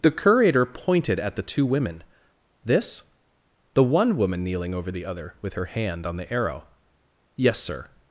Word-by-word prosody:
The 160 - +6
Curator 200 - +5
pointed 175 +7 0
at - - -4
the - - -4
two 140 - 0
women. 125 - -2 0.6
"This? - - +1 0.6
The 135 - +8
one 175 - +3
woman 90 - 0
kneeling 90 -1 -4
over 90 0 -6
the 90 -1 -8
other 90 -1 -10
with 100 -2 -6
her 90 - -4
hand 90 -5 -5
on 85 0 -6
the 90 - -10
arrow?" 120 -1 -2 0.7
"Yes, - - +3
sir." - - -3
105 Hz, 170 wpm, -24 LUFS, 90-145 Hz, 0.7 s, The